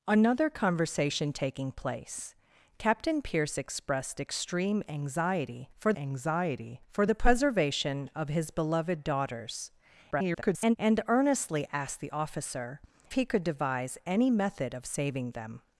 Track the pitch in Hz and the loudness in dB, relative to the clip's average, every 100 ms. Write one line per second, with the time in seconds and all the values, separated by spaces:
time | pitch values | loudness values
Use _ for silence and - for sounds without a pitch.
0 | - 214 220 254 311 - 196 170 165 - | 6 6 6 6 0 2 0 2 0 2
1 | 147 - 147 - 135 - 135 - 131 117 | 0 0 -2 -2 -4 -4 -8 -6 -8 -8
2 | - - - _ _ _ _ _ 220 226 | -10 -12 -12 _ _ _ _ _ 0 2
3 | 330 311 - 165 151 - - - - 135 | 0 -2 0 -2 0 -4 -6 -10 -4 -4
4 | - - 143 - - 175 190 208 - 151 | -4 -8 -6 -6 -4 -2 -2 -2 -4 -6
5 | 143 151 170 190 123 120 131 - 214 202 | -4 -2 0 0 -4 -8 -16 -2 0 0
6 | 139 135 147 160 180 123 113 123 - - | -4 -4 -2 -2 -2 -4 -8 -14 -8 0
7 | 208 214 247 247 285 214 147 - 147 139 | 2 6 8 8 4 4 2 0 -2 -4
8 | 135 156 147 156 156 - 156 165 165 170 | -6 -6 -2 -2 -2 -2 0 0 0 -4
9 | 143 139 135 117 110 - - _ _ - | -2 -2 -2 -6 -10 -12 -12 _ _ -20
10 | - 143 185 165 - 170 226 233 220 220 | -2 0 0 0 0 2 2 4 4 2
11 | - 240 277 269 - 156 139 147 139 - | 4 4 4 2 0 -2 -2 -4 -6 -8
12 | 143 147 156 156 - 135 120 147 - _ | -6 -4 -4 -4 -6 -8 -8 -10 -16 _
13 | _ 262 247 220 170 143 139 127 131 - | _ -2 2 0 0 -2 0 0 -4 -8
14 | - 190 262 220 196 - 127 127 - - | -2 2 4 4 0 -2 -6 -6 -8 -4
15 | 143 131 123 117 110 117 _ | -2 -2 -6 -8 -12 -14 _